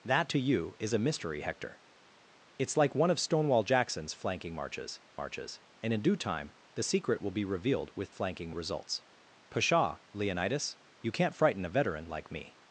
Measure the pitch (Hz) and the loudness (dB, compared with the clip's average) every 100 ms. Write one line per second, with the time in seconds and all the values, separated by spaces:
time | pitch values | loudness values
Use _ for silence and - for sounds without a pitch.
0 | 110 135 165 147 127 107 82 - 107 110 | 2 2 2 0 2 2 0 -4 0 2
1 | 123 160 82 76 80 - - - - - | 0 -2 -4 -4 -6 -6 -10 -12 -20 -20
2 | - - - - - - 135 - 143 131 | -20 -20 -20 -20 -20 -6 -2 4 4 4
3 | 170 170 - 156 151 120 98 127 120 87 | 2 2 2 2 6 4 6 2 2 -4
4 | 78 - 101 92 87 80 69 - - - | -8 -6 -4 -4 -6 -6 -6 -8 -10 -12
5 | - - 69 - 65 - - - 113 110 | -14 -8 -8 -8 -10 -14 -20 -6 -2 2
6 | 117 202 104 80 73 - - - 113 190 | 2 0 0 -4 -6 -16 -12 -6 0 0
7 | 156 113 98 95 98 95 113 110 71 - | 2 0 0 -2 -2 0 0 0 -2 -6
8 | 95 - 98 87 82 82 85 85 - - | -8 -4 -4 -4 -6 -6 -4 -6 -6 -10
9 | - - - - - 120 - 165 104 - | -10 -20 -20 -20 -6 0 4 4 2 -2
10 | - 101 101 90 95 143 - - - - | -12 -2 0 0 0 0 -4 -10 -20 -6
11 | 117 - 175 - 156 98 90 110 123 78 | -6 0 0 4 2 2 0 2 2 -2
12 | 82 78 - 80 - - - | -6 -8 -8 -12 -12 -18 -20